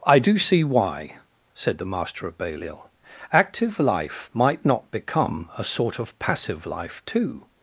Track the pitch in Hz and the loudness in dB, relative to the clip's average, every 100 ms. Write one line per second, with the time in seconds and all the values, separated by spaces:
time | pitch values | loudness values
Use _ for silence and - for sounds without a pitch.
0 | - 143 127 208 - 175 151 123 95 71 | 8 6 6 2 4 2 4 2 2 -4
1 | 76 - _ _ _ - - - 95 92 | -12 -16 _ _ _ -6 -4 -4 -4 -4
2 | 85 - 87 - 87 76 80 76 - _ | -4 -6 -12 -8 -8 -6 -10 -12 -20 _
3 | - - - 160 190 - 233 208 135 92 | -20 -20 2 2 2 -2 -4 2 2 2
4 | 76 - - 113 127 - 147 120 - 110 | -4 -10 -10 2 2 4 2 0 -2 -10
5 | - 160 131 - 87 - 110 - 117 - | -4 0 0 -2 -10 -8 -6 -2 -2 -2
6 | 113 _ - 165 - 80 82 82 85 - | -10 _ -4 -2 -4 -8 -8 -8 -10 -12
7 | - 233 196 - - _ | -4 -2 -2 -6 -18 _